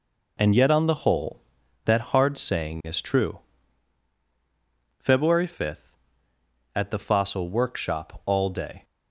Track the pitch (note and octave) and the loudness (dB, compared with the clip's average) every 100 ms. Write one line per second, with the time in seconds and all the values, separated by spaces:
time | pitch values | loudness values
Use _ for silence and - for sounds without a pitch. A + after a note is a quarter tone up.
0 | _ _ _ - G#2 G#2 C3+ D3+ D#3+ D#3 | _ _ _ 2 4 6 6 4 2 0
1 | - E2 D2+ - _ _ _ _ - A2+ | 0 0 -2 -10 _ _ _ _ 0 0
2 | A2+ C3 C#3 C#3 - F2 D#2 D#2+ D#2+ D#2 | 2 2 2 -2 -4 -4 -4 -8 -6 -8
3 | - C3+ F2+ F2 _ _ _ _ _ _ | -2 0 0 -6 _ _ _ _ _ _
4 | _ _ _ _ _ _ _ _ _ _ | _ _ _ _ _ _ _ _ _ _
5 | - C3 D#3 E3+ F3+ - D2+ D2 _ _ | 0 2 2 0 -2 -6 -6 -8 _ _
6 | _ _ _ _ _ _ _ G2+ G2+ G2+ | _ _ _ _ _ _ _ -8 -4 -8
7 | - G2+ G2 F#2+ F2 G#2+ B2 - - D#2+ | 0 0 0 -4 -4 -2 -4 -6 -6 -6
8 | - - - G2 F#2+ F2+ D2 - _ _ | -6 -10 -2 0 0 -4 -8 -12 _ _
9 | _ | _